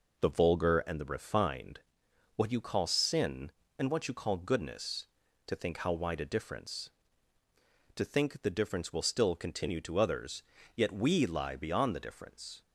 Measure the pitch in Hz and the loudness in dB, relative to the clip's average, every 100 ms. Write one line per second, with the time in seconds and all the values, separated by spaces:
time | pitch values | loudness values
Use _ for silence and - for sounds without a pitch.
0 | _ _ 92 73 85 87 85 82 - 80 | _ _ 0 6 6 6 4 4 2 -6
1 | 69 69 - 107 90 64 50 - _ _ | -6 -8 0 0 2 -2 -12 -16 _ _
2 | _ _ _ - 107 120 - 104 85 - | _ _ _ -2 0 0 0 0 2 2
3 | - 165 92 65 73 _ _ - 135 160 | 2 2 0 -2 -10 _ _ -4 -2 -2
4 | - 127 110 92 92 127 71 52 - - | -4 -4 -2 -2 0 0 0 -8 -8 -8
5 | - _ _ _ - - 90 80 90 85 | -10 _ _ _ -8 -4 -4 -2 -2 0
6 | 85 82 78 110 - 55 - - - _ | -2 -4 -2 -2 -4 -12 -8 -10 -12 _
7 | _ _ _ _ _ _ _ _ _ - | _ _ _ _ _ _ _ _ _ -6
8 | 104 147 143 - 104 92 104 92 - 80 | 0 2 2 0 -2 0 0 -2 -4 -2
9 | - - 104 85 90 - 76 82 - 85 | -2 2 2 2 -4 -4 -2 -2 -2 2
10 | 107 67 62 - _ - - - 110 98 | 2 0 -6 -12 _ -20 -16 0 0 4
11 | 123 185 113 78 69 67 78 90 131 73 | 2 4 2 0 -2 -4 -2 0 0 -2
12 | - - - - - - _ | -8 -12 -18 -14 -16 -16 _